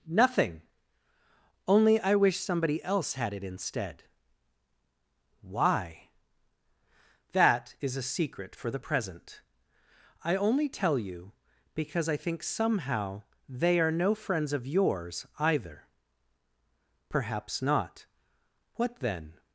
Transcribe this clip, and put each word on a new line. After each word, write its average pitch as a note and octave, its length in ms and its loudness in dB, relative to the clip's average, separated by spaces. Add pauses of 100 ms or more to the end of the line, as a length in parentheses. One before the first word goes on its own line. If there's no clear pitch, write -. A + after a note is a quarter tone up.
"Nothing! D#3+ 560 2 (1040)
only A3 320 8
I G3+ 160 2
wish G3 240 4
somebody E3 440 0
else F#3+ 300 -2
had A2 220 -2
it F#2+ 80 -6
instead." F#2 600 -8 (1400)
"Why?" G#2 680 -2 (1200)
"That C#3 480 4
is C3 160 -2
a B2+ 120 -6
secret B2 460 -4
for - 140 -6
the B2 100 -4
present. A2 640 -6 (800)
I F3 140 0
only B3 320 2
tell D#3 320 0
you F#2 320 -8 (420)
because D#3+ 360 -2
I D3+ 80 0
think E3 260 -4
somehow B2+ 760 -2 (260)
they E3+ 320 0
are D#3+ 120 2
no F3+ 220 0
friends D#3 380 -2
of C3 160 -4
yours A#2 580 -2 (140)
either." B2+ 480 -2 (1200)
"Perhaps A#2 540 -4
not! C3 440 -2 (680)
what A#3+ 260 -4
then." E2+ 400 -4 (140)